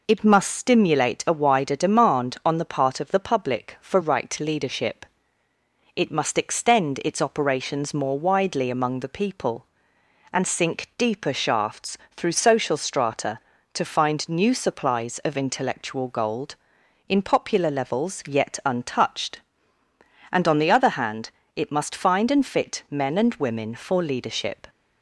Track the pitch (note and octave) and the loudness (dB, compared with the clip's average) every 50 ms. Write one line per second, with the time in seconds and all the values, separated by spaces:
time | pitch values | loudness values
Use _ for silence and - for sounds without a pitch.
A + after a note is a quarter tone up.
0 | _ - A3 - - G#3+ G3+ G3 - - - - - - B3 A3+ G#3 E3+ D3+ C3+ | _ 2 0 4 6 6 6 6 6 2 -8 -4 2 4 6 6 6 6 4 4
1 | B2 B2 - - - - E3+ D3 D3 C#3+ C3+ C3+ C#3 - C#3+ - F3+ F3+ G#3 A#3 | 4 2 0 -2 -2 -2 0 2 4 4 4 4 2 0 0 0 2 4 6 6
2 | A#3 G3+ C#3+ B2+ B2 B2+ - - _ E3 D#3+ E3 E3 _ - - C3+ C3 - - | 6 6 4 2 0 -4 -6 -2 _ 0 0 0 -4 _ 0 2 2 2 2 -4
3 | D3+ _ - F#3+ _ - A#3+ A3 - F3 A#2+ - - - - - _ - - F#3+ | -6 _ -2 -2 _ 0 -2 0 0 -2 -4 -4 -6 -16 -20 -20 _ 0 0 0
4 | E3 D#3 C#3 A#2 - - - - D3+ D#3 D#3 D3 C#3 B2+ - - B2+ G#2+ - _ | 2 2 0 0 0 -4 -8 -6 -4 -4 -4 -4 -4 -6 -4 -4 -4 -4 -4 _
5 | - _ _ _ _ _ _ _ _ _ _ _ _ _ _ _ _ _ _ - | -18 _ _ _ _ _ _ _ _ _ _ _ _ _ _ _ _ _ _ -4
6 | F3 - C#3+ D#3 C#3+ - - E3+ - - - - - A#3 A#3+ A3+ E3+ C#3+ C3+ - | -4 -2 -2 -4 -4 -2 -2 -4 -4 -2 -8 -2 4 4 4 4 4 0 -4 -2
7 | - D#3 - - D#3+ D3+ _ - C#3+ C#3 C3+ C3 - - D3 C#3+ C#3+ C#3 - D3 | -4 -4 -2 -2 -4 -2 _ -2 0 0 0 -2 -4 -6 -6 -6 -6 -4 -4 -4
8 | C#3 C3+ C#3 C#3+ D#3 F#3 F#3+ G3 G3 F#3 - C#3 C3 B2 B2 B2+ B2+ B2 C3 B2+ | -2 -2 -2 -2 0 0 2 2 0 0 -2 -2 -2 -2 -2 -2 -2 -2 -4 -6
9 | B2+ C3 - - G3+ G3+ - - - B2 A2+ - _ _ _ _ _ _ _ _ | -8 -10 -6 -6 -6 -6 -6 -4 -4 -4 -4 -6 _ _ _ _ _ _ _ _
10 | _ _ _ _ _ - - F3+ F#3 - - - F3 E3 - - - _ _ - | _ _ _ _ _ -4 -2 -2 -2 -2 -2 -2 -2 -2 -2 -6 -12 _ _ -2
11 | B3 A#3+ G#3 _ - D3+ C3 - - D3 B2+ A2 G#2 A2 - - - - - - | 0 0 0 _ -4 -4 -4 -2 -2 0 0 0 0 -2 -6 -10 -14 -14 -14 -14
12 | - _ _ - - F3 D#3+ - - A#3+ A3+ A3+ - - D#3+ C#3+ - - - C#3+ | -18 _ _ -4 -4 -2 -2 2 4 4 4 4 2 -2 -4 -4 -4 -4 -2 0
13 | B2 A2+ A2 - - A2 A2+ B2 _ _ _ _ _ _ _ - F3 - - E3 | 0 0 -2 -4 -8 -8 -8 -8 _ _ _ _ _ _ _ -6 -6 -2 2 2
14 | D#3 D3+ D3+ D3 - - E3 E3 G3 A#3+ B3+ - - - - - - C#3 B2 A#2 | 2 2 0 -2 -4 -4 0 2 2 2 2 0 -2 -4 -4 -2 -2 0 0 0
15 | A#2 A#2+ - - _ D#3+ C#3+ C#3 C3+ C3 - - C3+ B2+ - - - - - C3+ | -4 -6 -10 -6 _ -4 -4 -2 -2 -2 -4 -4 -4 -6 -6 -6 -10 -10 -6 -6
16 | C3 B2 - A#2+ A2 G#2+ A2 A#2+ C#3+ - - _ _ _ _ _ _ _ _ _ | -6 -4 -4 -4 -2 -2 -4 -6 -8 -12 -14 _ _ _ _ _ _ _ _ _
17 | _ _ F#3+ G3+ F#3+ - - - - - - F#3+ E3+ D#3 C#3+ C#3 B2 - A#2+ B2 | _ _ 0 0 2 2 0 0 2 0 0 0 2 0 -2 -2 -4 -4 -2 -4
18 | D3+ F#3+ - - - D3 C#3 C#3 - - - - _ C#3 B2 B2 B2 - - - | -4 -4 -6 -10 -10 0 0 0 0 0 -4 -4 _ -2 -2 -2 -6 -4 0 0
19 | - - _ - - - - - _ _ _ _ _ _ _ _ _ _ _ _ | 0 0 _ -8 -10 -10 -10 -14 _ _ _ _ _ _ _ _ _ _ _ _
20 | _ _ _ _ - - - F#3 F3 E3+ D#3 D3+ D#3 E3 G#3 B3+ C4 A3 - D3 | _ _ _ _ -10 -2 -2 2 2 4 2 4 4 4 4 4 4 2 2 0
21 | B2 A2 G#2+ A2 A2+ - _ _ _ _ _ - D#3+ - C#3 D3 D3 - - - | -4 -4 -4 -8 -10 -14 _ _ _ _ _ -6 -6 -2 -2 -4 -4 -4 -10 0
22 | - F#3 F3+ G3 A3 B3 C#4+ C#4+ C4 - - D#3+ - - - - - _ D3 C#3+ | 2 2 2 4 2 2 2 2 2 2 -2 -4 -2 -2 -8 -12 -10 _ -4 -2
23 | C#3 C3+ D3+ G3 A3+ A#3+ A3+ - D3 A#2+ A2+ A2+ A2 A2 A#2 - - - F#3 F3+ | -2 0 0 2 2 0 0 0 -2 -2 -2 -4 -6 -8 -10 -12 -4 -2 -2 0
24 | F3 D3 C3+ B2 - A2+ - - - G2+ - _ - - _ _ _ _ _ _ | 0 -2 -4 -4 -4 -6 -8 -6 -6 -6 -8 _ -16 -20 _ _ _ _ _ _